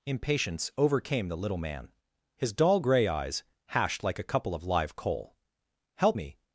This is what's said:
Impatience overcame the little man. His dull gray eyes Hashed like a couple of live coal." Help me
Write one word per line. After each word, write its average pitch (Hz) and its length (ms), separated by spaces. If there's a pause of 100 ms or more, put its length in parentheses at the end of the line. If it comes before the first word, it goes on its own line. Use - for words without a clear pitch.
Impatience 135 720
overcame 135 500
the 82 100
little 95 200
man. 73 340 (460)
His 117 160
dull 180 260
gray 127 280
eyes 73 360 (240)
Hashed - 360
like 95 160
a 101 40
couple 110 300
of 82 120
live 85 320
coal." 69 400 (580)
Help 208 240
me - 240 (160)